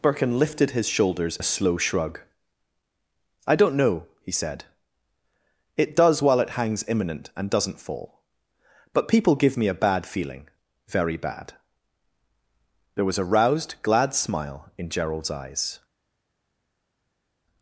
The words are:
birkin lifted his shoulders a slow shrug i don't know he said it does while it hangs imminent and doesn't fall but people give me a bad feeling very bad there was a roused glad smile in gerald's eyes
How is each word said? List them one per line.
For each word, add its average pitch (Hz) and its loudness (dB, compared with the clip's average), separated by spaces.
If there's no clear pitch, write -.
birkin 127 0
lifted 143 2
his 120 -2
shoulders 87 0
a - -4
slow 87 0
shrug 80 -4
i 151 4
don't 156 4
know 101 0
he 92 -10
said - -6
it - -2
does 165 6
while 131 4
it - -4
hangs 110 -2
imminent 90 -4
and 98 -6
doesn't 101 -2
fall - -12
but - 0
people 214 4
give 135 2
me 110 0
a 92 -2
bad 95 2
feeling 71 -8
very 82 -2
bad 78 -10
there 101 0
was 95 -2
a 98 -2
roused 117 2
glad 123 2
smile 73 -6
in 87 -10
gerald's 80 -4
eyes 69 -8